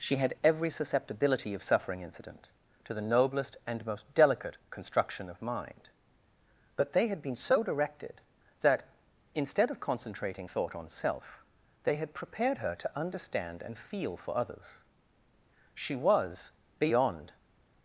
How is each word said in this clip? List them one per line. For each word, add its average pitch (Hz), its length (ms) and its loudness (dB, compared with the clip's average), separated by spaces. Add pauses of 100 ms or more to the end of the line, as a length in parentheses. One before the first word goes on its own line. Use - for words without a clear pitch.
She - 140 0
had 131 180 0 (100)
every 160 280 4
susceptibility 135 800 0
of 95 80 -6
suffering 95 400 0
incident - 480 -14 (360)
to 113 100 -6
the 104 120 -4
noblest 131 500 4 (100)
and 113 180 -4
most 107 300 -6
delicate 139 420 6 (140)
construction - 580 -2
of 87 140 -12
mind; 113 480 -8 (840)
but - 180 0
they 214 140 4
had 190 140 -4
been 131 140 -4
so 240 260 4
directed, 147 580 -2 (420)
that, 139 280 4 (460)
instead 180 340 2
of 285 100 -8
concentrating 98 720 -4
thought 90 300 -4
on 82 160 -10
self, - 560 -6 (380)
they 147 120 2
had 151 160 -6
prepared 247 460 -2
her 87 160 -2
to - 200 -6
understand 127 680 -4
and 113 160 -10
feel 131 400 -6
for - 180 -6
others. - 480 -6 (920)
She - 220 -4
was, 123 560 0 (260)
beyond 117 540 2 (520)